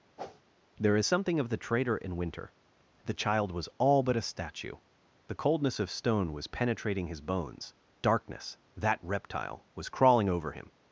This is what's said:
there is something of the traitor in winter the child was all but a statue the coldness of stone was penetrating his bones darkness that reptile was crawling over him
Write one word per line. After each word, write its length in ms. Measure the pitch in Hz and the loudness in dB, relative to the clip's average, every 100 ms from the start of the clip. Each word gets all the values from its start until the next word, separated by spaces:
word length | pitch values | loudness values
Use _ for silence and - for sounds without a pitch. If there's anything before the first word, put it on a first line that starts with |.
| _ - - - _ _ _ - | _ -14 -14 -14 _ _ _ 0
there 180 | 107 104 | 4 4
is 100 | |
something 360 | - 180 190 165 | 4 2 2 0
of 80 | 117 | 0
the 80 | 113 | -4
traitor 400 | - 117 127 110 | 0 0 0 -2
in 200 | 92 85 | -2 -2
winter 360 | 87 - - _ _ _ _ _ - | -4 -4 -14 _ _ _ _ _ -6
the 80 | |
child 380 | 113 110 107 104 | -2 0 2 0
was 160 | 87 80 _ | -4 -8 _
all 240 | 135 139 | 4 4
but 140 | 127 117 | 4 0
a 60 | |
statue 540 | - - 80 - - - _ _ _ _ - | -2 -8 -10 -8 -12 -12 _ _ _ _ -12
the 60 | |
coldness 460 | - 139 160 139 - | 0 0 2 0 0
of 100 | 95 | -4
stone 420 | - 127 107 87 | -2 0 2 0
was 160 | 76 - | -4 -8
penetrating 600 | - 123 113 110 95 85 | -2 -2 0 -2 -2 -4
his 140 | 80 | -6
bones 540 | 76 95 71 52 - _ _ _ | -4 -2 -4 -10 -18 _ _ _
darkness 560 | 110 110 - - - - _ | 2 2 -2 -12 -12 -16 _
that 240 | - 107 - | -2 0 0
reptile 680 | 85 98 - 73 50 57 _ | -2 -4 -2 -6 -6 -10 _
was 140 | - 87 | -12 -10
crawling 400 | - 131 120 101 | 4 6 6 4
over 220 | 87 76 | 2 -2
him 220 | - - _ _ | -8 -14 _ _